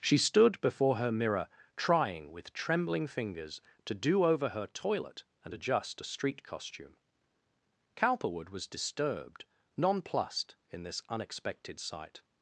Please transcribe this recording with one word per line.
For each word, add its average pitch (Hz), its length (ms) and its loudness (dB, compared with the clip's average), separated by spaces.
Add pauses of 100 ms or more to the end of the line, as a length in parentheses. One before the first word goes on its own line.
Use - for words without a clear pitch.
She - 160 6
stood 214 420 6
before 135 380 4
her 120 140 2
mirror 110 360 2 (300)
trying 98 540 2
with 85 220 -14
trembling 165 540 0
fingers 85 540 -6 (240)
to - 80 -4
do 156 320 4
over 147 240 2
her 104 180 -4
toilet - 560 -4 (220)
and 85 100 -8
adjust - 480 -2
a - 40 -12
street - 400 -4
costume. - 520 -14 (1000)
Cowperwood 95 540 0
was 95 180 -10
disturbed, 87 760 -4 (320)
nonplussed 165 800 -2 (140)
in 87 140 -10
this 87 260 -8
unexpected 101 680 -8
sight. - 420 -12 (200)